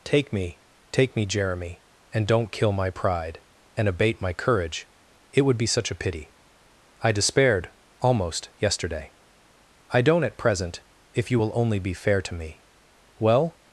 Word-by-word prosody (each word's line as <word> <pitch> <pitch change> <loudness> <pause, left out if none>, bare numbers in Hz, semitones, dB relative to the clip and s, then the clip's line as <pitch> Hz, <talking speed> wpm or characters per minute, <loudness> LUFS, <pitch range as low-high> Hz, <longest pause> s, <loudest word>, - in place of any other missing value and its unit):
Take 145 -3 +1
me, 90 -4 -4 0.3
take 130 -1 +3
me, 110 -2 +1
Jeremy, 90 -3 -3 0.3
and 110 -2 0
don't 115 -2 +2
kill 110 -2 +1
my 95 -1 -1
pride, 85 -4 -3 0.4
and 115 -2 +1
abate 110 +5 +1
my 95 -2 -3
courage. 80 -1 -1 0.4
It 135 - +5
would 135 -3 +3
be 115 - 0
such 115 -1 +1
a - - -5
pity. 85 -4 -6 0.7
I 115 - +4
despaired, 120 +5 +4 0.3
almost, 115 -10 +1
yesterday. - - -2 0.8
I 125 - +4
don't 160 +5 +5
at - - -6
present, 95 -7 -1 0.3
if 120 0 -2
you 125 - +4
will 110 -1 +1
only 115 -3 +1
be 95 -1 -4
fair 100 +2 +1
to - - -7
me', 80 -2 -12 0.5
'Well?' 120 +10 +3
105 Hz, 160 wpm, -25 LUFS, 90-120 Hz, 0.8 s, It